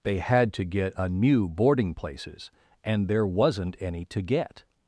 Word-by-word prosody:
They 100 -1 -1
had 125 +2 +3
to 95 - -4
get 95 +1 -3
a 95 -1 -3
new 105 +2 +3
boarding 110 - +2
places, 85 - -12 0.3
and 105 -3 -1
there 105 0 +1
wasn't 95 -1 0
any 85 -2 -7
to 100 +3 -6
get! 90 - -3
100 Hz, 170 wpm, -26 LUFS, 90-110 Hz, 0.3 s, had